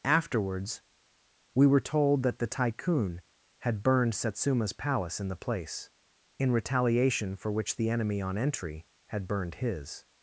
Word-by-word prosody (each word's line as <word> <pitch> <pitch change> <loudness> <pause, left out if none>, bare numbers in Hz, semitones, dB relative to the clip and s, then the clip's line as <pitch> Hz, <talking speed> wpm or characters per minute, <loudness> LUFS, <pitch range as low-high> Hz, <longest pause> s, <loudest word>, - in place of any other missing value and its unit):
Afterwards 110 - +1 0.7
we 140 +2 +8
were 140 0 +6
told 145 -3 +3
that 125 -2 0
the 120 - 0
Tycoon 115 - -1 0.4
had 110 -4 -2
burned 125 -3 +4
Satsuma's 115 0 0
palace 125 - -2
in 100 - -4
the 95 - -4
place, - - -5 0.5
in 130 -2 +2
retaliation 120 -3 +2
for 105 +2 -4
which 105 0 -1
the 115 -1 0
enemy 105 -3 0
on 95 +1 -3
entry 90 - -3 0.2
had 100 -3 -5
burned 95 -4 -3
his. 100 - -5
115 Hz, 145 wpm, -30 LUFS, 100-130 Hz, 0.7 s, we